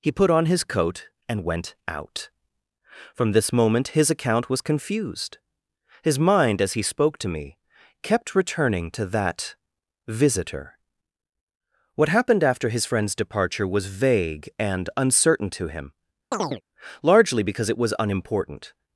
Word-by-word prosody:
He 150 - 0
put 195 +2 +3
on 165 0 +4
his 180 0 +2
coat 85 +2 -3 0.2
and 105 -6 -4
went 85 0 -5
out. - - -8 0.8
From 120 -4 0
this 110 +3 +3
moment 120 +2 +3
his 155 -1 +4
account 120 -6 -1
was 130 0 0
confused. 170 +7 -4 0.6
His 155 -3 +1
mind, 160 - +4
as 95 -2 +1
he 110 - -2
spoke 145 +9 0
to - - -5
me, 75 -5 -8 0.4
kept 230 0 -1
returning 125 - 0
to 110 - -5
that 90 - -3 0.5
Visitor... 110 - -1 1.2
What 155 - +3
happened 235 +2 +4
after 125 -1 +2
his 115 -1 0
Friend's 110 -3 -1
departure 100 0 -2
was 100 +1 -2
vague 95 - 0
and 95 -4 -3
uncertain 130 -4 +4
to - - -7
him, 70 0 -12 1.1
largely 170 - +6
because 105 +2 -3
it 115 - -2
was 115 -2 0
unimportant. 100 -4 -4
115 Hz, 140 wpm, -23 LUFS, 100-155 Hz, 1.2 s, largely